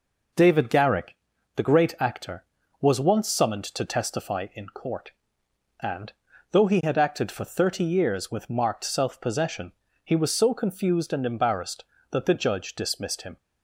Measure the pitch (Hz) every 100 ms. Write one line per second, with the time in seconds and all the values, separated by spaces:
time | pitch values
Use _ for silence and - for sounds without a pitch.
0 | _ _ _ - 175 156 123 147 139 95
1 | - _ _ _ _ - 123 156 165 -
2 | 127 - - 90 _ _ _ _ 139 123
3 | 147 214 - - 123 104 - - 107 123
4 | - 123 - 98 101 - 101 - 131 107
5 | - _ _ _ _ _ _ _ 107 90
6 | 107 _ _ - _ 180 196 196 160 147
7 | 147 - 113 - 107 - 185 - 165 185
8 | 147 98 - 113 - 120 117 - - -
9 | 131 - 123 113 165 - 87 _ _ _
10 | - 165 151 - 233 240 208 - 185 175
11 | 160 147 123 117 117 98 87 - _ _
12 | _ 131 151 175 127 98 - - 101 -
13 | 98 - 92 82 _ _